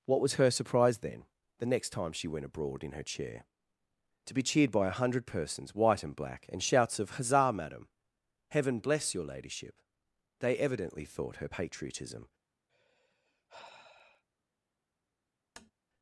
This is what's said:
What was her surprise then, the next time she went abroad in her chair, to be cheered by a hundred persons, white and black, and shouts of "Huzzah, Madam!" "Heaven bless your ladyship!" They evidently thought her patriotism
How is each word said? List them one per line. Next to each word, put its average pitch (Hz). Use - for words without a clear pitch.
What 131
was 135
her 131
surprise 120
then, 62
the 117
next 123
time 87
she -
went 76
abroad 69
in 69
her 73
chair, 58
to -
be 131
cheered 143
by 98
a 95
hundred 123
persons, 73
white 107
and 71
black, 65
and 92
shouts 123
of 101
"Huzzah, 131
Madam!" 69
"Heaven 131
bless 147
your 87
ladyship!" 67
They 123
evidently 104
thought -
her 71
patriotism 64